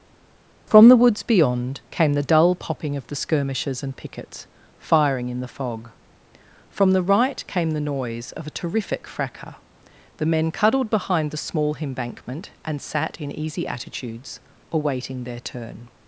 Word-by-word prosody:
From 215 +1 +12
the 250 - +11
woods 240 -2 +4
beyond 135 - +1
came 155 -4 +1
the 145 -1 -1
dull 165 +3 +5
popping 155 -4 -5
of 135 -4 -7
the 145 - -8
skirmishers 135 -2 -2
and 135 -1 -6
pickets, - - -12 0.3
firing 135 -6 +1
in 125 0 -5
the 125 - -6
fog. 120 -3 -7 0.8
From 195 -1 +2
the 190 0 +3
right 215 +9 +2
came 170 -4 -1
the 155 -1 -2
noise 125 -5 -5
of 155 - -10
a 150 - -9
terrific 195 +5 -4
fracas. - - -7 0.6
The 155 - -1
men 160 0 +1
cuddled 220 +6 +1
behind 180 -8 0
the 155 - -6
small 150 -2 -2
embankment 130 - -7 0.2
and 150 -3 -5
sat 155 +1 -4
in 145 -2 -7
easy 155 0 -5
attitudes 120 +1 -8 0.3
awaiting 135 -5 -3
their 120 -1 -8
turn. 120 -1 -10
150 Hz, 155 wpm, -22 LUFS, 125-170 Hz, 0.8 s, From